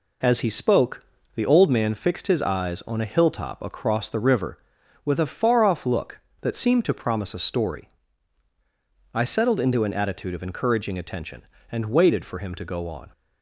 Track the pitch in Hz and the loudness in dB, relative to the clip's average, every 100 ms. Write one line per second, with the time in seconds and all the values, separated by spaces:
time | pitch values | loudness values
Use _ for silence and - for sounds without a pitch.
0 | _ _ 127 123 117 - - 190 123 - | _ _ 2 2 0 0 4 4 4 -4
1 | _ _ _ - 107 156 185 120 110 107 | _ _ _ -4 4 6 6 4 2 0
2 | 175 180 - 165 - 95 90 87 - 113 | -2 -2 -2 0 0 -2 -2 -6 -6 -6
3 | 110 - 165 - 71 - 101 - 120 107 | -2 2 2 2 -8 -8 -10 -4 -2 -2
4 | - 113 120 120 80 - _ _ _ _ | -2 0 2 2 0 -10 _ _ _ _
5 | - 143 151 - 226 240 214 165 123 120 | -2 0 -2 0 2 4 2 2 0 -2
6 | - - _ _ 131 - 247 247 - 123 | -4 -18 _ _ -4 0 2 2 0 -2
7 | - 110 98 90 - 123 104 71 - _ | -2 -2 -4 -6 -4 -2 -2 -4 -12 _
8 | _ _ _ _ _ _ _ _ _ _ | _ _ _ _ _ _ _ _ _ _
9 | _ 117 120 - 240 190 131 123 104 95 | _ -2 0 2 2 2 2 2 0 0
10 | 98 95 95 87 92 - 127 113 104 92 | -2 -4 -6 -6 -8 -4 0 0 -2 -6
11 | 87 87 78 58 _ _ _ 117 107 131 | -6 -8 -10 -14 _ _ _ -6 0 4
12 | 185 107 - 90 95 87 85 87 85 78 | 4 2 -4 -8 -8 -8 -8 -6 -6 -10
13 | - _ _ _ | -16 _ _ _